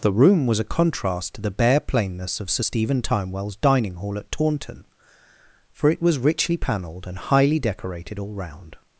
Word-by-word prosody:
The 105 - +3
room 135 - +6
was 115 -2 +2
a 110 - -1
contrast 95 - -1
to - - -13
the 105 -2 -4
bare 125 +4 +5
plainness 95 -10 -3
of 100 -4 -5
Sir 120 - +1
Stephen 120 +3 0
Timewell's 100 -4 -3
dining 120 -5 +2
hall 100 +3 -6
at - - -11
Taunton, 155 -2 -3 0.9
for 150 - +3
it 165 - -2
was 170 -4 +3
richly 160 +5 +1
panelled 90 - -5
and 90 0 -9
highly 140 - +3
decorated 100 - -6
all 100 +1 -7
round. 85 -4 -11
105 Hz, 180 wpm, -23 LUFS, 95-135 Hz, 0.9 s, room